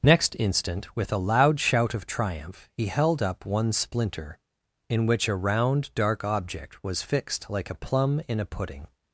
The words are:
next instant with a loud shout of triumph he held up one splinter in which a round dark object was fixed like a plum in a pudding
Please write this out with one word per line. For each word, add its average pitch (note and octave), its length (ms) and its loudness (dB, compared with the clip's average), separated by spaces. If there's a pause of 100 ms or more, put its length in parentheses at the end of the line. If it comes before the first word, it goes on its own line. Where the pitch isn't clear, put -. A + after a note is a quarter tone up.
next D#3 360 6
instant F#2+ 560 -2
with G#2+ 180 -2
a G2+ 80 0
loud C3+ 380 4
shout A#2 340 2
of G#2 140 -6
triumph F2 680 -6
he A2 140 -2
held D3+ 340 2
up F#2 240 -2
one A2 260 2
splinter G#2+ 680 -2 (500)
in A2+ 160 2
which A#2 220 2
a G#2 80 0
round A#2 580 0
dark G#2+ 300 0
object G2+ 600 -4
was F#2+ 200 -4
fixed - 480 -4
like G2+ 200 -2
a F#2 40 -6
plum C#3 560 0
in A2 100 0
a G2+ 60 -2
pudding D2 420 -8 (260)